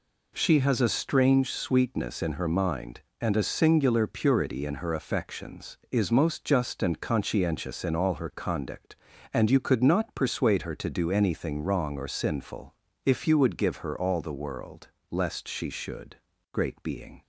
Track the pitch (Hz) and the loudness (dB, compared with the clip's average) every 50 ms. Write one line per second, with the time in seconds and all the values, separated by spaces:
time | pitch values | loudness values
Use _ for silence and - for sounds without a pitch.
0 | _ _ _ _ _ _ _ - - - 165 147 127 139 131 107 123 107 - - | _ _ _ _ _ _ _ -4 2 4 4 4 4 2 2 2 2 0 0 -4
1 | - - - 135 127 131 135 135 131 - - - - - 131 127 127 123 _ 82 | -6 0 2 4 6 6 6 4 4 0 -4 -10 -4 2 2 2 2 2 _ -4
2 | 67 60 - - - 80 73 76 87 82 82 95 95 92 76 65 57 58 62 - | -4 -4 -4 -4 -4 -4 -2 -2 0 0 2 2 2 0 -2 -4 -6 -10 -14 -16
3 | _ _ _ _ - 113 98 107 101 - - - 165 160 165 160 139 127 117 117 | _ _ _ _ -2 0 2 2 0 0 0 2 4 4 6 4 4 4 2 2
4 | 110 101 - - - 143 131 101 76 - - 67 71 71 71 69 85 85 80 78 | 0 -2 -4 0 2 2 4 4 2 0 -2 -4 -4 -4 -4 -4 -4 -4 -4 -4
5 | - - - 90 - - - - - - - 87 - - - _ _ _ - 120 | -4 -4 -4 -4 -4 -6 -12 -12 -12 -12 -14 -14 -16 -18 -20 _ _ _ 0 0
6 | 104 87 113 127 151 170 - - _ - 147 123 120 - - - 113 90 82 - | 2 2 4 4 4 2 0 -6 _ 0 2 2 2 -2 -4 -2 -2 -2 -2 -4
7 | - - 120 107 98 - - 104 90 85 82 - - - - - - 87 82 82 | -4 -2 -2 0 0 0 0 0 0 0 -2 -4 -6 -10 -8 -6 -4 -2 0 0
8 | 92 95 85 78 82 - _ - - 95 87 76 67 62 55 - _ _ - _ | 0 0 -2 -2 -6 -8 _ -6 -4 -4 -4 -4 -4 -6 -10 -14 _ _ -20 _
9 | _ _ - - - - - 127 110 107 131 135 - - 131 113 123 135 170 208 | _ _ -20 -20 -16 -4 0 2 4 4 4 2 4 2 2 4 6 4 4 4
10 | 220 - _ - 139 120 - - 135 113 104 90 - 87 78 - - 85 69 92 | 0 -4 _ -2 -2 -2 0 0 2 2 2 2 0 -4 -6 -4 -4 -4 -2 0
11 | 85 82 95 104 104 95 80 - - 80 73 73 76 90 98 92 78 73 73 69 | 0 2 2 2 2 2 2 -2 -4 -4 -4 -2 -2 0 0 0 -2 -2 -4 -6
12 | 69 69 - - - 104 78 69 - - - - - - _ _ _ _ _ _ | -6 -6 -6 -2 -2 -2 -2 -2 -4 -8 -12 -12 -12 -16 _ _ _ _ _ _
13 | _ 135 127 - - 160 156 147 139 117 87 - 104 92 78 - - 80 71 - | _ 0 0 2 2 2 4 4 4 2 2 0 0 -2 -2 -2 -6 -6 -4 -2
14 | 92 95 92 85 78 82 73 67 73 71 65 60 50 - 80 - - _ _ _ | -2 0 0 -2 -2 -6 -6 -6 -6 -6 -6 -8 -10 -12 -16 -18 -20 _ _ _
15 | _ _ 85 90 92 85 - - - - - - 82 73 67 - - - 62 53 | _ _ -2 -2 -2 -2 -2 -8 -10 -10 -8 -6 -6 -6 -6 -8 -10 -8 -10 -10
16 | 55 57 - _ _ _ _ _ _ _ - 110 85 67 64 _ _ 82 69 58 | -12 -16 -20 _ _ _ _ _ _ _ -2 -2 -2 -2 -4 _ _ -6 -6 -6
17 | 57 55 57 62 _ | -10 -16 -18 -18 _